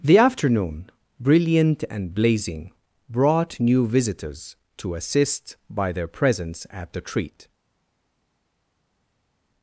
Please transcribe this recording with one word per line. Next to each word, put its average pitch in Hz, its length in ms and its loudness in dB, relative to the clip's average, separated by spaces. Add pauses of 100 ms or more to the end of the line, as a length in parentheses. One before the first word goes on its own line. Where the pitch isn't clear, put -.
The 156 140 6
afternoon, 117 720 2 (300)
brilliant 160 680 2
and 95 240 -8
blazing, 101 600 0 (360)
brought 151 520 0
new 120 260 2
visitors 107 680 -4 (220)
to 87 180 -6
assist - 640 -4 (120)
by 101 220 -4
their 85 160 -6
presence 92 640 -4
at 92 220 -14
the 90 80 -6
treat. - 460 -8 (2250)